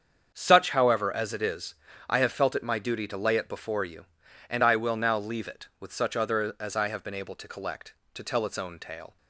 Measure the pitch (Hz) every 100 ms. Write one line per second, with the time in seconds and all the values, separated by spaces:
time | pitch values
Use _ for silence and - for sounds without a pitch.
0 | _ _ _ - - 180 - 139 123 110
1 | 101 104 107 104 104 82 - - - -
2 | - 127 127 - 135 - 117 110 117 113
3 | 104 101 107 113 - 101 - 107 92 82
4 | 85 _ - - - 120 117 113 117 113
5 | 113 110 104 117 104 - - _ 98 -
6 | 117 120 113 110 107 - 107 107 104 104
7 | 104 98 95 92 - - 95 78 - _
8 | _ - 107 123 107 - 92 85 - 80
9 | 80 _